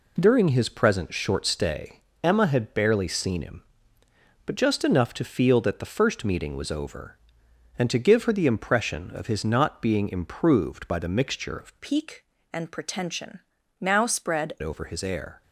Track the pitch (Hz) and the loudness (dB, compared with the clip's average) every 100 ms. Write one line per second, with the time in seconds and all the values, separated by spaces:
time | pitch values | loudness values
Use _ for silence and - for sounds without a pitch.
0 | _ - 185 254 185 123 110 - 113 95 | _ 2 4 6 4 4 0 2 2 2
1 | 80 - - 95 - - 87 71 - - | -4 -6 -2 -2 -2 -2 -2 -4 -10 -20
2 | _ _ 165 214 196 135 110 - 107 107 | _ _ 0 4 4 2 0 0 2 2
3 | 90 - 95 90 50 - _ _ _ _ | 0 -4 -4 -4 -6 -14 _ _ _ _
4 | _ _ _ _ - 208 269 - 311 165 | _ _ _ _ -8 0 0 2 2 4
5 | 117 - - - 127 123 107 - 113 - | 2 -2 -8 0 4 4 2 -4 -10 0
6 | 220 - 101 87 76 69 71 76 73 - | 0 2 -2 -2 -4 -6 -6 -6 -6 -10
7 | - - _ _ _ _ _ - 120 123 | -18 -20 _ _ _ _ _ -4 -2 2
8 | 127 240 - 202 151 107 - 120 - 76 | 4 4 4 2 2 0 0 -2 0 -8
9 | 95 117 107 107 110 120 151 - 113 107 | -10 -10 -4 -2 0 2 0 0 0 0
10 | 101 92 85 - 170 123 73 - - 87 | 0 -4 -8 0 4 4 2 -8 -6 -4
11 | 85 98 139 - - - - _ - 294 | -2 -2 -2 -4 -8 -10 -14 _ -4 -4
12 | 311 - _ _ _ 165 165 - 156 - | -4 -20 _ _ _ -10 -8 -10 -8 -6
13 | 175 - - - _ _ _ _ 185 202 | -6 -8 -12 -18 _ _ _ _ 0 2
14 | 233 - - 160 156 - 80 76 - 85 | 2 -2 -2 -2 -2 -6 -8 -6 -8 -6
15 | 95 87 - - _ | -6 -6 -8 -18 _